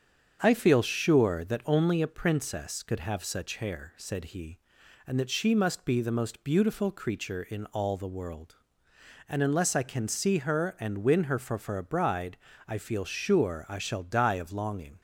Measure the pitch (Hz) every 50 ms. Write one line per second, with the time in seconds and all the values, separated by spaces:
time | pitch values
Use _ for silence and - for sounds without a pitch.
0 | _ _ _ _ _ _ _ _ - 220 247 233 - 190 143 120 110 - - -
1 | - - 160 135 117 98 87 82 85 95 117 113 - - 151 156 160 170 175 165
2 | 156 151 _ - - 175 160 143 - - - 85 69 71 - - - - 113 -
3 | 78 110 104 92 - - - 98 85 - - - 113 104 90 - - 82 _ -
4 | - - 104 92 78 78 - 92 82 78 85 _ _ _ _ _ - - - _
5 | - - 131 131 131 127 - - - 220 226 214 190 175 - - _ - 123 120
6 | 117 117 117 117 117 110 - - _ 139 151 185 214 220 - - 208 196 190 -
7 | - 123 104 92 - - 95 90 90 - 110 104 107 - - 107 101 101 98 92
8 | 101 95 92 92 90 87 82 78 80 - - _ _ _ _ _ _ _ _ -
9 | - - - - - - 151 143 143 139 143 165 180 - - 151 127 131 - 135
10 | 110 107 - - - 196 196 165 123 160 151 156 170 190 - - 113 107 101 101
11 | 101 127 151 190 170 135 139 117 - - 117 104 - - 104 95 87 - 151 175
12 | 180 135 95 90 90 90 90 _ _ - - - - - 113 104 - - 117 101
13 | 92 - - - - - 202 175 120 90 82 78 - - 101 95 - - 117 95
14 | 87 87 104 117 123 117 98 92 85 82 98 101 104 107 104 95 78 71 71 -